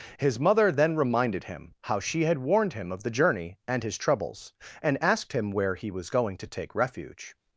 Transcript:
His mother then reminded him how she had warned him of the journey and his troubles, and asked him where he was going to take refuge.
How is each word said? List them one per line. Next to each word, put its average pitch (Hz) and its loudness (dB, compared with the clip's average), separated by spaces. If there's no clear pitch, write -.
His 131 0
mother 202 6
then 156 4
reminded 120 2
him 78 -12
how 107 0
she 160 -2
had 156 2
warned 180 2
him 92 -6
of 95 -8
the 120 -2
journey 113 0
and 123 -2
his 110 -4
troubles, 98 -2
and 143 2
asked 208 0
him 107 -2
where 98 0
he 104 -6
was 90 -8
going 110 0
to - -10
take - -8
refuge. 98 -4